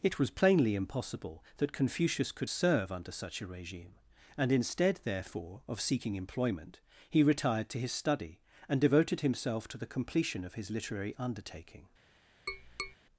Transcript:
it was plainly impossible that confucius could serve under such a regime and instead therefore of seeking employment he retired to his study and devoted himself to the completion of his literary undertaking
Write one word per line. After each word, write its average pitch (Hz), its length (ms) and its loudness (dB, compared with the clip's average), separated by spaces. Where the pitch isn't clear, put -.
it 190 160 0
was 127 140 2
plainly 170 420 6
impossible 98 680 -4
that 143 140 0
confucius 147 600 0
could - 180 -6
serve 110 460 2
under 90 180 -8
such - 300 -8
a 101 60 -6
regime 90 480 -12
and 131 160 2
instead 175 500 2
therefore 92 640 -6
of 107 140 -6
seeking 120 340 0
employment 95 640 -2
he 156 140 6
retired 127 460 2
to 120 100 -4
his 123 100 -2
study 92 480 -2
and 139 120 2
devoted 147 400 6
himself 120 480 0
to - 80 -10
the 117 100 -8
completion 131 580 -2
of 90 100 -10
his 101 160 -8
literary 107 480 -4
undertaking 104 680 -8